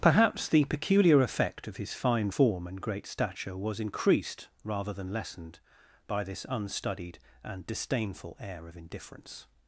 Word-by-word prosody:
Perhaps 225 Hz, 0 st, +5 dB
the 155 Hz, -2 st, +6 dB
peculiar 150 Hz, +1 st, +6 dB
effect 125 Hz, -, -1 dB
of -, -, -9 dB
his -, -, -6 dB
fine 115 Hz, -5 st, +1 dB
form 100 Hz, -3 st, +2 dB
and 95 Hz, +2 st, -10 dB
great -, -, -5 dB
stature 95 Hz, -1 st, -4 dB
was 105 Hz, +3 st, -4 dB
increased 105 Hz, -2 st, +1 dB
rather 105 Hz, -1 st, -4 dB
than 95 Hz, -2 st, -8 dB
lessened, 85 Hz, -5 st, -8 dB, 0.5 s
by 100 Hz, 0 st, -1 dB
this 95 Hz, 0 st, -8 dB
unstudied 100 Hz, -6 st, -4 dB, 0.2 s
and 95 Hz, -1 st, -9 dB
disdainful 110 Hz, -3 st, -4 dB
air 85 Hz, -4 st, -10 dB
of 85 Hz, -, -16 dB
indifference. 80 Hz, -1 st, -13 dB
100 Hz, 150 wpm, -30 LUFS, 95-120 Hz, 0.5 s, the